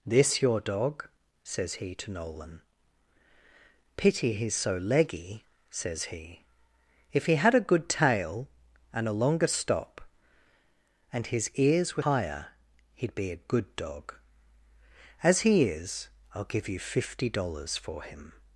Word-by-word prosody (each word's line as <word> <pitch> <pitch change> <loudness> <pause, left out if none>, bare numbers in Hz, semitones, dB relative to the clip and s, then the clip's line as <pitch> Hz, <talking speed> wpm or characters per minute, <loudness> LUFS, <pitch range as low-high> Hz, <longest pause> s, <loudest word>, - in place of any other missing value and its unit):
"This 140 +6 +5
your 120 -5 +4
dog?" 110 +7 -3 0.4
says - - -4
he 90 -1 -9
to 105 - -9
Nolan. 80 -2 -11 1.4
"Pity 165 - +3
he's 110 0 -2
so 95 - 0
leggy," 100 - 0 0.3
says 80 -1 -4
he. 80 0 -13 0.7
"If 145 -1 0
he 165 - +6
had 220 +9 +6
a 255 - +8
good 175 -5 +2
tail, 120 - +2 0.5
and 115 -1 -2
a - - -2
longer 150 +10 +3
stop, - - -1 1.1
and 115 -2 -4
his 115 -3 -1
ears 155 +6 +3
were 150 - 0
higher, 105 - -1 0.5
he'd - - -7
be 95 -3 -4
a 85 - -9
good 85 - -3
dog. - - -9 1.1
As 175 +2 +6
he 220 -4 +6
is, 80 +4 -7 0.3
I'll 100 +1 -6
give 110 -1 -4
you 95 -2 -5
fifty 120 +8 -3
dollars 90 -9 -4
for - - -9
him." - - -16
110 Hz, 140 wpm, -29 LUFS, 90-145 Hz, 1.4 s, a